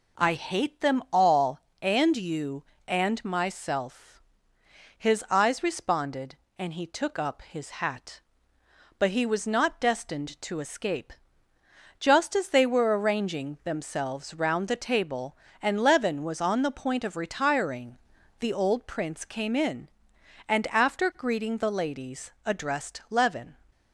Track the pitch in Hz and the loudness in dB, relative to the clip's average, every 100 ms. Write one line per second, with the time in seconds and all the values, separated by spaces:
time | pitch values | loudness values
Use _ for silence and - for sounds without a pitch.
0 | _ - 170 165 - 190 285 _ 294 262 | _ 0 0 0 -4 -2 -2 _ 2 2
1 | - 180 185 147 135 139 _ _ 190 220 | 2 4 6 6 4 -2 _ _ 0 4
2 | 320 269 180 156 143 139 _ _ - 180 | 4 2 -2 -4 -4 -6 _ _ -4 0
3 | 190 226 202 180 180 - - 139 127 - | 0 -2 -2 -2 -2 -4 -4 -4 -4 -14
4 | - - _ _ _ _ _ - - _ | -20 -20 _ _ _ _ _ -20 -20 _
5 | 220 214 - 190 214 262 339 - - 165 | 2 2 2 4 4 2 -4 -4 -2 0
6 | 143 135 135 - _ - 180 160 165 - | -2 -6 -10 -14 _ -8 -8 -6 -10 -4
7 | 294 - 147 - - 160 139 - 165 135 | -4 -2 -6 -6 -12 -12 -12 -4 -4 -6
8 | - - _ _ _ _ _ _ _ _ | -16 -20 _ _ _ _ _ _ _ _
9 | 196 208 233 214 220 220 320 - 240 226 | 0 2 0 0 2 2 2 2 0 0
10 | - 147 147 - - 165 143 - 208 151 | -4 -6 -6 -10 -8 -6 -6 -6 -4 -4
11 | - - _ _ _ _ _ - - _ | -6 -20 _ _ _ _ _ -20 -20 _
12 | 277 294 339 403 359 269 262 247 226 208 | 4 4 4 -2 2 4 4 4 4 2
13 | 214 208 196 160 139 147 175 156 - 156 | 2 2 -2 -4 -6 -8 -6 -6 -4 -4
14 | 135 139 143 160 160 170 190 240 - 240 | -4 -6 -10 -2 0 0 -2 -4 0 0
15 | 170 127 127 _ - - 208 202 247 320 | 0 -6 -8 _ -20 -4 -2 4 4 6
16 | 208 143 156 156 175 226 277 262 262 254 | 2 -2 -6 -2 0 2 0 -2 -2 -2
17 | 220 170 165 - 277 285 170 123 123 123 | -4 -6 -8 -2 2 2 0 -6 -10 -18
18 | _ _ _ _ 233 196 190 240 - - | _ _ _ _ -4 0 0 0 -2 -6
19 | 165 160 - 226 214 247 294 123 135 _ | -6 -6 -10 -6 -2 0 0 -4 -12 _
20 | _ _ - - - 214 214 220 262 - | _ _ -20 -20 -2 0 2 2 2 2
21 | 370 - 247 226 220 226 214 202 160 135 | -2 -2 -2 -2 -2 -2 -2 0 -4 -4
22 | 131 131 - _ - 196 147 143 - - | -10 -12 -14 _ -6 -4 -4 -4 -6 -16
23 | - 226 247 143 120 - _ _ _ | -2 2 2 0 -14 -20 _ _ _